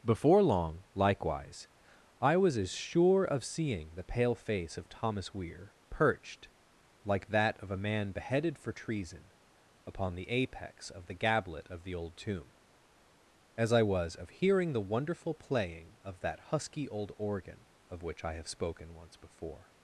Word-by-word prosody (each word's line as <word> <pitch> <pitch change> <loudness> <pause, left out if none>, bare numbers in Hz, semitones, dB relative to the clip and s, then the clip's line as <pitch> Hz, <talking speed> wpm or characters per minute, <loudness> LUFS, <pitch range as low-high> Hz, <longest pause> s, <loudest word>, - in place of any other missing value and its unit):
Before 135 - +7
long, 85 - +2
likewise, 100 0 0 0.5
I - - +6
was 185 -7 +5
as 95 -2 -1
sure 185 - +5
of 140 -9 -1
seeing 110 - -3
the 90 +1 -10
pale 120 +6 +2
face 105 -7 -4
of - - -11
Thomas 105 -5 -4
Weir 90 -4 -11 0.2
perched, - - +1 0.5
like 100 -2 -1
that 110 +1 +3
of 100 - -12
a 95 - -3
man 105 0 -1
beheaded 135 - -1
for 115 - -7
treason, 105 -8 -7 0.5
upon 90 -2 -5
the 90 +1 -9
apex 125 +2 -3
of 95 -3 -16
the 100 - -10
gablet 100 -3 0
of 90 -2 -12
the 95 -1 -8
old 85 -1 -8
tomb, 90 - -7 1.0
as 115 +1 +3
I 115 - +8
was 90 -4 +1
of 85 0 -14
hearing 185 - +3
the 110 -5 -2
wonderful 155 +8 -2
playing 90 - -4
of 95 -1 -13
that - - -5
husky 150 -2 -3
old 105 -1 -6
organ, 105 -3 -6 0.2
of 90 -1 -12
which 85 - -8
I 80 -1 -4
have 80 0 -11
spoken 85 0 -6
once 80 0 -20
before. - - -15
100 Hz, 165 wpm, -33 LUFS, 90-120 Hz, 1.0 s, I